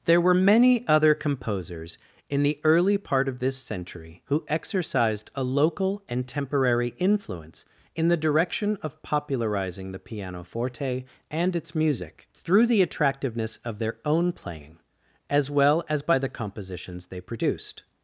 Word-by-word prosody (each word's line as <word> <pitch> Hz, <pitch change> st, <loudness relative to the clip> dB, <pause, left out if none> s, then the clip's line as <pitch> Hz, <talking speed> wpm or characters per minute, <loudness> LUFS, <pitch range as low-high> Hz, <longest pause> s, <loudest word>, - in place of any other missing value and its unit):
There 170 Hz, +1 st, +6 dB
were 180 Hz, +1 st, +5 dB
many 230 Hz, +6 st, +5 dB
other 155 Hz, 0 st, +6 dB
composers 95 Hz, -, -5 dB, 0.3 s
in 140 Hz, 0 st, 0 dB
the 145 Hz, 0 st, +1 dB
early 175 Hz, +6 st, +5 dB
part 135 Hz, -8 st, 0 dB
of 130 Hz, -2 st, -3 dB
this 130 Hz, +1 st, -1 dB
century 90 Hz, -8 st, -9 dB
who 150 Hz, +3 st, 0 dB
exercised 130 Hz, -, -1 dB
a 135 Hz, -, -2 dB
local 165 Hz, +10 st, +1 dB
and 125 Hz, +1 st, -3 dB
temporary 125 Hz, -3 st, 0 dB
influence 125 Hz, -, -2 dB, 0.3 s
in 165 Hz, 0 st, +1 dB
the 175 Hz, 0 st, +4 dB
direction 165 Hz, +7 st, +1 dB
of 155 Hz, -7 st, -8 dB
popularizing 105 Hz, -, -2 dB
the 95 Hz, -, -9 dB
pianoforte 115 Hz, +7 st, -5 dB, 0.3 s
and 175 Hz, +4 st, 0 dB
its 170 Hz, -, -5 dB
music, 150 Hz, -, -1 dB
through 205 Hz, +7 st, +3 dB
the 230 Hz, -4 st, +4 dB
attractiveness 135 Hz, -, -1 dB
of 115 Hz, -3 st, -6 dB
their 110 Hz, 0 st, -3 dB
own 165 Hz, +4 st, +2 dB
playing, 80 Hz, -, -12 dB, 0.5 s
as 145 Hz, -1 st, +2 dB
well 145 Hz, +3 st, +4 dB
as 150 Hz, -1 st, 0 dB
by 155 Hz, -1 st, +3 dB
the 135 Hz, 0 st, -2 dB
compositions 95 Hz, -4 st, -8 dB
they 90 Hz, 0 st, -9 dB
produced. 110 Hz, +5 st, -4 dB
135 Hz, 145 wpm, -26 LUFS, 110-160 Hz, 0.5 s, There